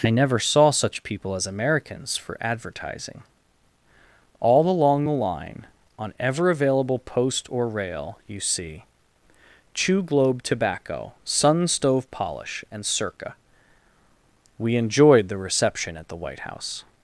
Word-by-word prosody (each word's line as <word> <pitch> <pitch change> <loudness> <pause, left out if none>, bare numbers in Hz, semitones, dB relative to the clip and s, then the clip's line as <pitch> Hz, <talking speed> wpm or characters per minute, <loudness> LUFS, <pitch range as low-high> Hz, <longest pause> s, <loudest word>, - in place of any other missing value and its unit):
I - - +4
never 125 +1 +3
saw 150 +7 +6
such 135 - 0
people 95 -3 -7
as 90 - -1
Americans 125 +10 -2
for - - -12
advertising; 115 0 -8 1.2
all 125 +8 +5
along 145 -5 +3
the 150 - -1
line, 95 - -4 0.3
on 110 -3 -9
ever 140 +8 +1
available 135 -5 +1
post 125 +1 -2
or 120 -2 -2
rail, 100 -6 -7
you 100 -2 -13
see, 80 -4 -3 0.9
"Chew 190 +1 +2
Globe 135 -6 +1
Tobacco," - - -4
"Sun 160 +4 +3
Stove 130 -5 +1
Polish," - - -7
and 105 -2 -11
circa. - - -3 1.2
We 115 +2 0
enjoyed 115 -1 +6
the 100 - -7
reception 90 -3 -1
at 80 - -17
the 80 - -12
White 85 - -10
House. - - -9
125 Hz, 130 wpm, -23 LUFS, 105-145 Hz, 1.2 s, saw